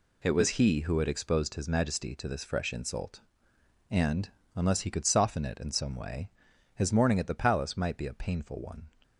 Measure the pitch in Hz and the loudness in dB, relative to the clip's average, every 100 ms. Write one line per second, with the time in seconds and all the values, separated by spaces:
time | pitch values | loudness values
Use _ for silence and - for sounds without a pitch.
0 | _ _ 90 78 104 - 120 76 78 80 | _ _ 2 4 2 6 4 4 2 2
1 | 73 73 - 80 76 - 78 82 78 - | 2 -2 2 2 2 -4 0 0 0 -2
2 | 67 65 71 67 - 62 - 60 60 60 | -8 -8 -6 -6 -4 -4 -4 -6 -6 -6
3 | - - _ _ _ _ _ _ _ 98 | -8 -14 _ _ _ _ _ _ _ 2
4 | 80 82 101 _ _ - 90 92 95 82 | 2 0 -4 _ _ 0 2 2 0 -2
5 | - 110 107 - 69 - 76 - 71 62 | 2 4 2 0 -6 -6 -6 -4 -4 -6
6 | 53 64 - _ _ _ _ - 95 107 | -8 -8 -10 _ _ _ _ -2 2 4
7 | 127 98 82 82 120 92 69 - 87 73 | 4 2 0 0 2 2 -2 -2 -2 -2
8 | 71 62 - 87 - - 64 - 80 _ | -8 -6 -4 -4 -4 -10 -10 -12 -16 _
9 | _ | _